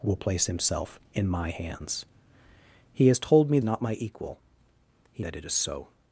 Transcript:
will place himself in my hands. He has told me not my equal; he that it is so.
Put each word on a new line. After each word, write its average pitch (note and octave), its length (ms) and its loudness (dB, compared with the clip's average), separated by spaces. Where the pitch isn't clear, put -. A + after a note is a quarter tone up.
will F#2+ 140 0
place F#2+ 300 0
himself - 520 -4
in G2+ 140 0
my F2 220 -2
hands. - 560 -8
He C3+ 140 6
has B2 120 6
told D#3 300 6
me D3 140 4
not A2 180 -2
my A2+ 120 -4
equal; G#2 460 -10
he - 120 -10
that - 120 -8
it E2+ 100 -12
is - 80 -6
so. C#2 400 -6